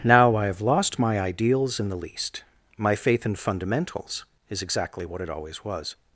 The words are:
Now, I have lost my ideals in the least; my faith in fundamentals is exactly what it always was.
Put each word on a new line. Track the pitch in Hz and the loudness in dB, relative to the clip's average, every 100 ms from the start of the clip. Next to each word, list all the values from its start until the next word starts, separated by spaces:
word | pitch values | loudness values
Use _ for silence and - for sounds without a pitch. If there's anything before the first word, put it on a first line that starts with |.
Now, | 120 123 123 | 8 8 8
I | 107 101 | 4 0
have | 92 | 0
lost | 107 160 196 - | 2 2 0 0
my | 113 107 | 0 2
ideals | 92 90 113 131 135 - | -2 0 2 2 0 -2
in | 104 | -4
the | |
least; | 90 80 - - - - _ _ | -4 -8 -8 -10 -10 -18 _ _
my | - 104 | -2 0
faith | 104 - 117 | 2 2 0
in | 113 | 0
fundamentals | 98 - 95 92 123 180 - - - - _ _ | -2 -2 -2 -2 -2 -4 -8 -10 -12 -12 _ _
is | 101 | -10
exactly | 90 110 87 - | -4 -4 -4 -8
what | 87 90 | -10 -8
it | 90 | -6
always | 78 78 80 | -8 -10 -10
was. | 107 90 76 - _ | -8 -8 -8 -16 _